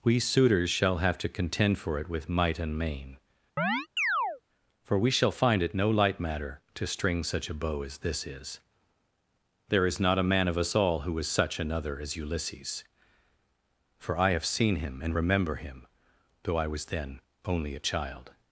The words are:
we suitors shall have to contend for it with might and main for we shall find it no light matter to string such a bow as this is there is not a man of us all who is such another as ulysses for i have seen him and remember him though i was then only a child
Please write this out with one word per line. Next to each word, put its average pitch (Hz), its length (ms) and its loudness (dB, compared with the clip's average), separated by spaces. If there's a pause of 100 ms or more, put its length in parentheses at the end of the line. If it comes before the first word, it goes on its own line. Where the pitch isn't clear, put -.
we 120 160 6
suitors 110 520 4
shall 95 260 2
have 87 220 2
to - 100 -2
contend 98 480 2
for 76 220 -2
it 78 100 -6
with 82 180 -4
might 85 300 2
and 80 180 -2
main 69 420 -4 (1700)
for 101 160 0
we 117 100 2
shall 127 220 2
find 110 320 2
it 85 100 -2
no 98 160 0
light 101 300 2
matter 76 420 -4 (140)
to 101 100 -6
string 85 380 -2
such - 260 -4
a 85 60 -6
bow 76 260 -4
as 69 180 -10
this - 280 -4
is 67 320 -12 (1080)
there 92 180 4
is 87 120 -2
not 92 200 4
a 92 40 2
man 92 240 2
of 87 120 0
us 85 160 -2
all 90 260 4
who 80 160 -4
is 80 100 -2
such - 320 0
another 78 400 -4
as 76 180 -8
ulysses 76 680 -8 (1120)
for - 180 -4
i 92 180 4
have 82 120 -2
seen 107 300 2
him 71 280 -6
and 82 160 -2
remember 85 420 2
him 67 300 -12 (580)
though - 120 -2
i 80 120 0
was 78 180 -6
then 71 340 -6 (240)
only 78 320 -2
a 67 60 -8
child 67 540 -6 (180)